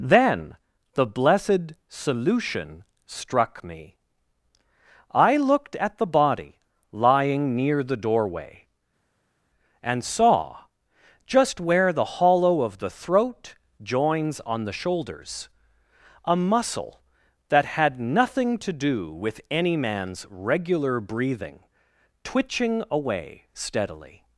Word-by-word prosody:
Then 80 -3 +5 0.4
the 135 - +3
blessed 160 - +2
solution 120 - -3 0.2
struck - - -2
me. 80 -3 -16 1.1
I 245 +5 +6
looked 285 0 +1
at 205 +1 -3
the 225 - +1
body 145 - +2 0.3
lying 140 +3 +3
near 140 +3 +1
the 130 -3 -4
doorway, 110 -5 -2 1.2
and 120 0 -2
saw, 230 - +2 0.6
just 265 -7 +3
where 180 +2 +3
the - - -3
hollow 180 -2 +5
of 100 -3 -5
the 100 - -5
throat 195 - -1 0.3
joins 145 +5 -1
on 115 -2 -5
the 100 - -7
shoulders, 180 - -5 0.8
a 170 - +3
muscle 205 +7 -1 0.5
that 145 -1 +5
had 150 -5 0
nothing 240 - +1
to 195 -2 -6
do 135 - -3
with 110 +7 -6
any 170 +3 +1
man's 100 -8 -5
regular 135 - -1
breathing, 115 +1 -5 0.6
twitching 245 -4 -1
away 145 -3 -4
steadily. 75 0 -6
145 Hz, 105 wpm, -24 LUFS, 115-180 Hz, 1.2 s, I